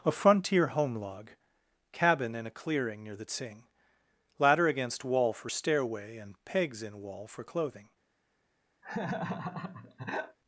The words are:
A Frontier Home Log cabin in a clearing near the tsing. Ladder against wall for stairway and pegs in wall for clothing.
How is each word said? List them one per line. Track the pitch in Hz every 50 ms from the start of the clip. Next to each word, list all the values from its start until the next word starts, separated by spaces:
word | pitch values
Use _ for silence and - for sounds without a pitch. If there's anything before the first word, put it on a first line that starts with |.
| -
A | 170
Frontier | - - - 202 208 202 185 - 202 180 165
Home | 127 113 151 151 135 117
Log | 110 101 98 95 95 110 107 - _ _ _ _ _ _ _ _ _ _ _
cabin | - - 175 170 165 139 127 113 113
in | 117 113
a | 113
clearing | _ - - 160 156 143 123 113 107 104 107
near | 107 104
the | 98 107
tsing. | - - - 135 113 104 110 - _ _ _ _ _ _ _ _ _ _ _ _ _ _ -
Ladder | 143 139 147 160 175
against | 160 139 135 127 120 - - -
wall | 127 127 131 123 113
for | 104 - - 117
stairway | - - - 165 156 147 131 117 110 104 101 107 117
and | 113 104 101 98 _ _
pegs | - - 190 175 147 - 107
in | 113 104 104 101
wall | 101 101 95 95 104
for | 110 - - 113
clothing. | - - 170 160 135 - 101 104 _ _ _ _ _ _ _ _ _ _ _ _ _ _ _ _ _ _ _ _ - - 226 196 - - - - - - - - 269 - - - - - - - - _ - - - - 320 - - - _ _